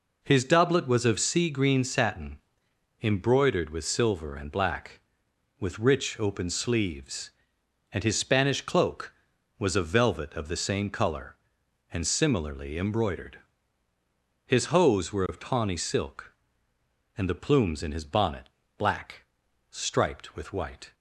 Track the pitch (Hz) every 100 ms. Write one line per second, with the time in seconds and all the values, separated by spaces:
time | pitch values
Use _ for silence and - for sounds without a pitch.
0 | _ _ - 139 123 170 165 170 139 123
1 | 117 107 - 170 170 135 139 135 127 -
2 | 110 - 73 71 _ _ _ _ _ _
3 | 110 101 113 131 139 98 78 82 - -
4 | 117 90 78 71 71 95 95 71 - -
5 | _ _ _ _ _ _ 95 92 120 139
6 | - - 104 98 90 - - 117 98 69
7 | 69 - - _ _ _ _ _ _ 101
8 | 113 101 - 131 139 131 - 180 104 -
9 | - _ _ _ _ _ 95 92 82 110
10 | 120 85 76 - 76 82 - 98 101 -
11 | 98 73 67 _ _ _ _ _ _ 87
12 | 80 - 156 104 76 69 69 78 101 110
13 | 110 73 65 - _ _ _ _ _ _
14 | _ _ _ _ _ 123 - 170 165 101
15 | 87 101 92 - - 127 104 87 - 120
16 | 71 - - _ _ _ _ _ _ _
17 | _ - 92 85 - 147 98 76 82 80
18 | 76 107 95 67 - _ _ _ 104 90
19 | - - _ _ _ _ _ - - -
20 | 87 73 - - - 95 73 67 - _